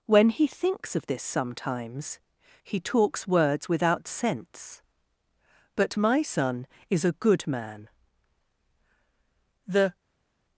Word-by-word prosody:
When 215 0 +8
he 300 +7 +2
thinks 365 +7 -3
of - - -2
this - - -4
sometimes 125 +1 -5 0.4
he 200 - -4
talks 215 +3 +1
words 160 -5 +2
without 170 0 +1
sense. 235 - -5 0.9
But 200 +1 +1
my 225 +8 +4
son 130 - -2 0.2
is 185 -3 +1
a 175 - +3
good 190 +3 +2
man." 110 -6 -6 1.8
The 195 -1 +3
175 Hz, 110 wpm, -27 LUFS, 135-215 Hz, 1.8 s, When